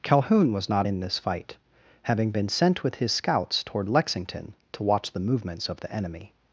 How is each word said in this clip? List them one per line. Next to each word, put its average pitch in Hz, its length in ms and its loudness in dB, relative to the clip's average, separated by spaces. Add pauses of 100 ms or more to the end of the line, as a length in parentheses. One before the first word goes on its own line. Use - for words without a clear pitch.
Calhoun 151 480 4
was 98 180 -2
not 101 180 2
in 98 160 0
this 92 180 -4
fight, - 380 -6 (460)
having 110 280 2
been 101 180 0
sent - 340 4
with 131 120 -2
his - 180 0
scouts - 500 0
toward 101 260 -4
Lexington 92 680 -2 (180)
to - 100 -8
watch 101 280 2
the - 80 -6
movements 98 500 -2
of 87 120 -8
the - 120 -10
enemy. 92 400 -8 (200)